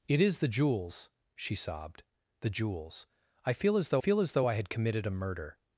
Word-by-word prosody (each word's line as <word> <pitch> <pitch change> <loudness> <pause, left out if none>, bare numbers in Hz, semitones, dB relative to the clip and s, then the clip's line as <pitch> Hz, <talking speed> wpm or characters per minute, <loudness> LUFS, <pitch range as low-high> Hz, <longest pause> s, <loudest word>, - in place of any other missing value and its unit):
"It 145 0 +4
is 195 -3 +5
the 155 - +2
jewels," 115 - 0 0.3
she - - -4
sobbed, 80 +1 -3 0.4
"the 115 - 0
jewels; 95 -6 -3 0.4
I 125 - +2
feel 205 - +3
as 180 -9 +2
though 135 -2 +3
feel 200 +10 +4
as 175 -8 +1
though 135 -3 +4
I 120 - +2
had 105 -3 -3
committed 110 -1 -1
a - - 0
murder." 95 -2 -6
115 Hz, 210 wpm, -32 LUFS, 95-145 Hz, 0.4 s, is